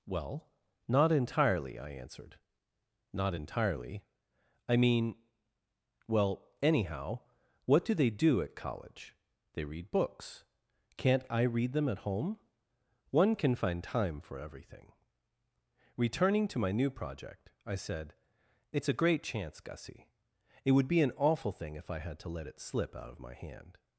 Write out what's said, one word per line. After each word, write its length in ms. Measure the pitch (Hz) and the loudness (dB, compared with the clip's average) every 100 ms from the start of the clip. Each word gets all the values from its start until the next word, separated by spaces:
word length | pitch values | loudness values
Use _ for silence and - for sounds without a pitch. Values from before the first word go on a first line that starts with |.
"Well, 420 | - 90 71 143 _ _ _ _ - | -4 -4 -4 -8 _ _ _ _ 0
not 240 | 131 160 | 4 4
entirely," 640 | 156 127 - 135 90 67 57 | 4 2 2 2 2 -2 -10
I 140 | 71 | -10
answered 480 | 67 62 - 53 - _ _ _ _ _ _ _ | -10 -12 -14 -18 -20 _ _ _ _ _ _ _
"Not 220 | 95 98 | -2 -2
entirely?" 720 | 85 73 - 107 71 62 101 _ _ _ _ _ _ - | -2 -4 0 0 0 -6 -12 _ _ _ _ _ _ 0
"I 120 | 120 | 4
mean 400 | 123 117 113 - _ _ _ _ _ _ _ _ - | 6 4 0 -6 _ _ _ _ _ _ _ _ 0
Well, 460 | 110 101 95 _ _ | 2 2 0 _ _
anyhow, 580 | 151 151 87 73 73 117 _ _ _ _ - | 2 2 0 -4 -6 -8 _ _ _ _ 4
what 180 | 151 | 4
do 100 | - | 4
they 160 | 185 123 | 2 2
do 320 | 104 160 110 | 4 4 4
at 140 | 73 - | 0 -6
college? 600 | - 53 - - - _ _ _ _ | -8 -8 -14 -18 -20 _ _ _ _
They 120 | - 76 | -6 -6
read 260 | 80 90 | -6 -2
books. 540 | 196 151 - - - _ _ _ _ _ - | 0 0 -4 -18 -18 _ _ _ _ _ 0
Can't 300 | 131 131 - | 2 2 0
I 120 | 117 | 0
read 320 | 120 117 127 | 2 2 0
them 160 | 143 147 | 0 0
at 160 | 95 104 | -2 -2
home? 340 | 98 165 220 _ _ _ _ _ _ _ | -2 -2 -6 _ _ _ _ _ _ _
One 260 | - 202 220 | 4 4 4
can 200 | 143 123 | 0 2
find 280 | 98 87 | 0 -2
time 380 | - 127 95 73 | -2 -2 0 -2
for 180 | - 67 | -10 -12
everything." 540 | 76 71 - - - _ _ _ _ _ _ _ _ _ _ - | -10 -14 -18 -20 -20 _ _ _ _ _ _ _ _ _ _ 0
Returning 500 | 120 - 185 208 208 | 0 4 4 4 0
to 120 | 127 | 0
my 120 | 95 | 0
new 180 | 107 135 | 2 0
project, 640 | - 69 69 - - _ _ | -2 -10 -8 -14 -16 _ _
I 120 | - 95 | -8 -6
said: 400 | - 82 78 _ _ _ _ _ _ | -4 -8 -8 _ _ _ _ _ _
"It's 160 | 143 - | -2 -2
a 140 | 131 | 2
great 200 | 170 165 | 2 2
chance, 380 | - 113 80 - | -2 -6 -6 -10
Gussie. 500 | - - - - - _ _ _ _ _ 135 | -14 -14 -16 -18 -20 _ _ _ _ _ 4
It 60 | |
would 160 | 135 135 | 4 4
be 120 | 170 | 4
an 120 | 139 | 2
awful 400 | - 147 160 104 | 2 2 2 -2
thing 240 | - 78 76 | -4 -8 -8
if 160 | - | -8
I 80 | 82 | -6
had 180 | 78 76 | -6 -8
to 100 | 87 | -8
let 180 | 82 73 | -6 -8
it 120 | - | -12
slip 360 | - 123 82 - | -4 -4 -4 -8
out 140 | 58 | -14
of 100 | - | -14
my 160 | 62 64 | -14 -12
hand." 440 | 80 65 90 - _ | -12 -12 -18 -20 _